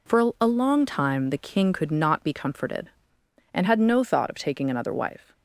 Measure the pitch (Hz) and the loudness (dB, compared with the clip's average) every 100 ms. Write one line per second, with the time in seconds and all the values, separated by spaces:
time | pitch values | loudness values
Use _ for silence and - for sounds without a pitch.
0 | - 233 233 - 226 240 262 294 277 - | 2 2 2 2 0 2 2 2 0 0
1 | 139 135 131 139 - - 190 185 151 151 | 0 0 -2 -4 -4 0 0 0 -2 0
2 | 156 151 156 - 135 - 131 - - _ | 2 0 -2 -4 -6 -6 -6 -6 -10 _
3 | _ _ _ _ _ - 185 220 220 240 | _ _ _ _ _ -2 2 4 4 2
4 | 254 143 120 - - 139 135 123 - - | 2 0 -2 -4 -6 -2 -2 -2 -4 -4
5 | - - _ _ | -6 -8 _ _